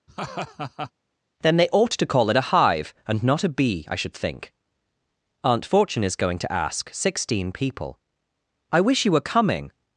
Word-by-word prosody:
"Then 160 +1 +4
they 175 0 +5
ought 225 +4 +3
to 175 - 0
call 120 -7 +2
it - - +3
a - - +2
hive, 75 -2 +3
and 110 +1 -2
not 140 +7 +2
a 195 - +2
bee, 120 - -1
I - - -4
should - - -4
think. - - -8 0.9
Aunt 120 -2 +1
Fortune 190 - +2
is 95 -1 -1
going 90 -2 -2
to - - -5
ask - - -3
sixteen 95 -2 -2
people. 95 - -6 0.7
I 160 - +4
wish 260 +5 +3
you 205 - +3
were 150 - +5
coming!" 185 - 0
130 Hz, 170 wpm, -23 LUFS, -, 0.9 s, they